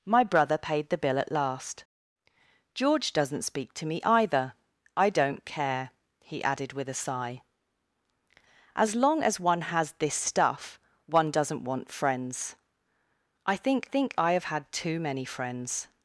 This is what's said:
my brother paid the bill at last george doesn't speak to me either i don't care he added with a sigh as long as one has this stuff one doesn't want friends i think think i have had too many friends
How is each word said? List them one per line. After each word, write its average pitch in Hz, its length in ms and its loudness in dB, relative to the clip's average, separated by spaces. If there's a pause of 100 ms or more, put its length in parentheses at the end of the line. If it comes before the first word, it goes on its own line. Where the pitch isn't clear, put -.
my 240 180 6
brother 156 340 4
paid 151 320 -2
the 175 80 2
bill 139 220 2
at - 120 -2
last 135 540 -4 (880)
george 277 400 2
doesn't 147 300 0
speak - 320 -8
to 170 100 -8
me 160 180 -4
either 170 500 2 (440)
i 196 120 4
don't 143 360 2
care 131 460 -4 (300)
he - 220 -10
added 135 300 -2
with 135 160 -8
a 131 40 -8
sigh 127 500 -6 (1300)
as 214 200 2
long 277 280 2
as - 160 0
one 175 240 0
has 165 360 0
this 151 160 -2
stuff - 640 0 (260)
one 156 260 4
doesn't 151 320 0
want 127 280 -6
friends 127 640 -2 (880)
i - 120 0
think 269 300 0
think 277 320 -2
i 165 160 4
have 180 120 0
had 151 260 -6
too 165 280 -4
many 135 260 -4
friends 123 600 -6 (180)